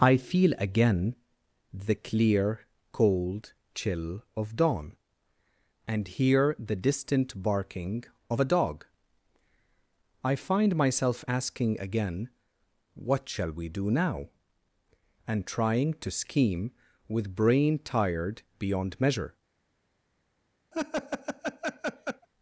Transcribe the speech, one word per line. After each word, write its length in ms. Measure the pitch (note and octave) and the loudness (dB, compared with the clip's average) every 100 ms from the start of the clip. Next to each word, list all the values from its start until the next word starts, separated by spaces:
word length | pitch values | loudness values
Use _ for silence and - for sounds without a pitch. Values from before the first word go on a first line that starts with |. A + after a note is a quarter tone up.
I 140 | B2+ C3 | 8 6
feel 360 | - F3+ F#3 - | 4 4 4 4
again 560 | G2+ G2+ A#2 F#2 G2 - _ _ _ _ _ | 0 4 4 4 0 -4 _ _ _ _ _
the 220 | F#2 G2+ | -8 -2
clear, 680 | G#2+ - A2 A2+ G2+ G2+ A2+ _ _ _ | -2 0 2 4 4 2 -2 _ _ _
cold 600 | - A2 F#2 F2+ G2+ - _ _ | 2 4 4 -2 -6 -10 _ _
chill 480 | - G#2+ E2+ E2 G2 _ - | -6 -4 -4 -4 -8 _ -8
of 180 | G#2+ | -6
dawn, 380 | A2+ E3 E2+ D2+ - _ _ _ _ _ _ _ _ - | 0 0 0 -8 -16 _ _ _ _ _ _ _ _ -6
and 180 | A2 G2 | -6 -4
hear 480 | - C3 C3+ C#3+ - | -2 2 4 2 -2
the 200 | G#2+ G2+ | -6 -2
distant 640 | C3 - - C3+ C3 G2 | 0 -2 0 0 0 -4
barking 640 | G2 G2+ G2 F#2+ F2 A#2 - _ _ | -2 -2 -4 -8 -6 -6 -8 _ _
of 100 | A#2+ | -2
a 60 | |
dog. 400 | C3+ F3+ G#2+ D2+ - _ _ _ _ _ _ _ _ _ _ _ _ _ | 2 2 0 -4 -16 _ _ _ _ _ _ _ _ _ _ _ _ _
I 120 | C3 | -2
find 400 | C3+ - F#3+ G#3+ | -2 0 2 2
myself 500 | E3+ C3+ B2 B2+ A#2+ - | 2 0 2 0 -2 -4
asking 500 | B2+ - - A#2 A2 | -4 -4 -2 -2 -2
again, 520 | G2 A2 G2+ F2 A#2 _ _ _ _ _ _ | -2 -2 -2 -4 -8 _ _ _ _ _ _
"What 340 | - G2+ C3+ - | -12 -2 -2 -2
shall 240 | - E2+ | -6 -4
we 160 | D#2 E2+ | -4 -8
do 200 | F2+ G2+ | -4 0
now?" 420 | B2+ F3+ E2 D2 _ _ _ _ _ _ _ _ _ - | 0 0 -4 -10 _ _ _ _ _ _ _ _ _ -4
and 180 | A2 - | -4 -2
trying 480 | - A2 A#2 D3+ | -2 0 2 0
to 160 | D#3 F#2+ | -2 -6
scheme 640 | - - D3 A#2 F2 A2+ _ _ _ - | -8 -2 2 2 0 -6 _ _ _ -6
with 300 | A2 G2+ F#2+ | -4 -4 2
brain 420 | A2 C3+ D3 D3+ | 4 4 2 0
tired 640 | - A#2 G2 E2 F2 A2 _ _ | -2 0 0 0 -4 -6 _ _
beyond 380 | G2 F#2+ F#2+ - | -2 0 -2 0
measure. 380 | C#3 A#2 D2 _ _ _ _ _ _ _ _ _ _ _ _ _ _ E4 D4 D4+ - - - - D#4 - D#4 - D#4 - - - _ _ | 0 0 -8 _ _ _ _ _ _ _ _ _ _ _ _ _ _ -8 -4 -6 -6 -10 -8 -8 -10 -8 -10 -6 -10 -8 -10 -10 _ _